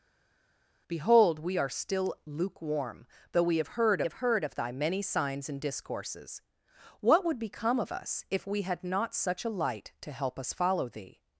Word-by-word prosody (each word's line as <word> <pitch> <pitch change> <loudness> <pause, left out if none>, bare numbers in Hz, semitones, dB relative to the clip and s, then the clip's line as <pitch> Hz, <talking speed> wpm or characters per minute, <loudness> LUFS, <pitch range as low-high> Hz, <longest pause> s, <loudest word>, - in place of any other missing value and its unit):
Behold 170 0 +6
we 180 +3 -2
are 135 - +1
still 190 +6 -1
lukewarm, 150 -5 -4 0.3
though 175 - +4
we 170 -1 +3
have 160 +9 -3
heard 215 -4 +5
have 170 +9 -5
heard 230 -8 +3
of 150 - -4
Thy 120 +1 -2
many 155 +9 -1
signs 140 -6 -1
and 140 -1 -5
discourses; 145 -2 -6 0.6
what 350 +3 +6
would 320 -8 0
become 230 +3 0
of - - -3
us - - -4
if 195 0 -1
we 205 +1 -1
had 180 -1 -3
not 190 +5 -1
such 180 +2 0
a 230 - -1
light 145 - -3
to 150 - -9
help 135 -1 -4
us 130 - -3
follow 180 -6 +1
Thee? 110 -5 -14
175 Hz, 180 wpm, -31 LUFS, 145-200 Hz, 0.6 s, Behold